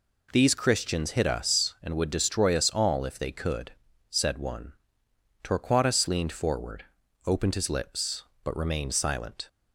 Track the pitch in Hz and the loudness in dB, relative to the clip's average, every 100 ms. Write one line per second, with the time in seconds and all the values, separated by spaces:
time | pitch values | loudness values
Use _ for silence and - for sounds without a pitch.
0 | _ _ _ 123 131 - - 110 - 82 | _ _ _ 4 4 4 2 2 0 -2
1 | 78 - 85 58 - - - - 85 80 | 0 0 0 0 0 0 -2 -6 -6 -2
2 | 82 80 - - 98 82 - 110 107 69 | 0 0 0 2 4 4 2 2 2 2
3 | 67 - 67 - 90 62 - - _ _ | -4 -4 -8 -4 -4 -4 -8 -18 _ _
4 | _ - - 71 67 58 62 - _ _ | _ -2 -2 -2 -6 -8 -14 -20 _ _
5 | _ _ _ _ - 95 - 123 127 - | _ _ _ _ -2 -2 2 4 4 2
6 | - 87 82 - 80 65 60 - - _ | 0 0 -2 -2 -2 -2 -6 -12 -18 _
7 | _ _ - 92 101 95 90 69 - - | _ _ -2 2 2 0 -2 -2 -4 -6
8 | - - - _ - - 82 78 67 - | -6 -8 -14 _ -6 -2 -2 -2 -2 -2
9 | 78 65 57 - - _ _ | 0 -2 -6 -12 -16 _ _